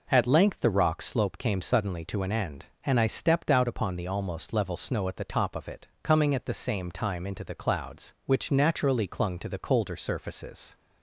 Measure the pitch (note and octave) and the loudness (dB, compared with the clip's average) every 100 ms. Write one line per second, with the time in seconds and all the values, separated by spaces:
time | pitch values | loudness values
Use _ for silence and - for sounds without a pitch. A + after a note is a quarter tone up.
0 | - C3 A#2+ D3 G3+ - A#2 G2 E2+ D#2+ | 4 4 6 6 4 4 2 4 2 2
1 | - B2 G2+ - A#2 G2 - A#2 G2 F2 | 0 2 0 0 -2 0 2 0 0 -6
2 | D#2+ G#2 F#2+ A2 F2 C#2+ - _ - B2+ | -4 -2 0 -2 -2 -6 -16 _ 0 2
3 | A2+ - - E3 - C3 A#2+ - G2+ F2+ | 2 2 2 0 2 2 2 0 -2 -2
4 | F2 G2 F#2+ E2 - A2 F#2+ F2 - A#2 | -4 -2 -2 -4 -2 -2 0 -2 -2 0
5 | F#2 - G2+ A#2+ G2 E2+ - - - _ | -2 -4 -4 -2 -2 -4 -10 -14 -18 _
6 | - D#3 D3 C#3 - A#2 - G#2 F2+ - | 0 2 4 0 -2 -4 -2 -2 -4 -4
7 | G#2+ F2+ F#2 G2 F#2+ F2 - F2 C2+ D2+ | -4 -2 -6 -8 -8 -4 -2 -2 -4 -10
8 | - _ - C3+ - C3+ D3+ - C#3 B2+ | -14 _ 0 0 2 2 2 2 0 0
9 | G2 - G#2 F2+ F#2+ G2 - B2+ F#2+ E2+ | -2 -2 -2 -2 -6 -8 0 0 0 -4
10 | - E2+ - - C#2 - - - _ _ | -2 -4 -4 -8 -8 -10 -12 -14 _ _